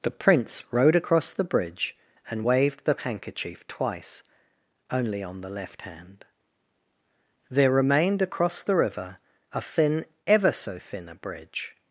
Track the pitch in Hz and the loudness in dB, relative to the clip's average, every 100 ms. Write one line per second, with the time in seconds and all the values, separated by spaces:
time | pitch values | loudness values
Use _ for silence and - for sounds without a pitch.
0 | - - - 156 113 - - 120 143 165 | -4 2 4 4 2 -10 -4 4 4 4
1 | - 165 - - 185 113 87 87 - - | 2 0 2 -4 0 0 -2 -6 -8 -8
2 | _ _ - 110 110 127 139 - - - | _ _ -10 -4 2 2 2 0 -2 -2
3 | 127 104 - - 87 87 - - 131 87 | -4 -6 -8 -8 -10 -10 -18 -4 -4 -4
4 | - - _ _ _ _ _ _ _ 131 | -12 -18 _ _ _ _ _ _ _ -2
5 | 120 101 92 95 95 101 92 - 95 82 | -2 -4 -6 -8 -8 -8 -10 -12 -16 -16
6 | 90 98 - _ _ _ _ _ _ _ | -18 -20 -20 _ _ _ _ _ _ _
7 | _ _ _ _ _ 131 135 135 135 143 | _ _ _ _ _ 4 4 4 4 4
8 | 180 196 185 - 175 - - 190 113 - | 2 2 -2 0 -2 0 0 2 2 -2
9 | 92 98 _ _ _ 123 - - 151 156 | -10 -14 _ _ _ -8 -2 2 2 0
10 | - _ - 214 190 - - 90 - 98 | -6 _ 2 4 4 0 -6 -10 -10 -12
11 | 85 82 98 80 76 - - - _ | -12 -10 -10 -10 -12 -12 -12 -16 _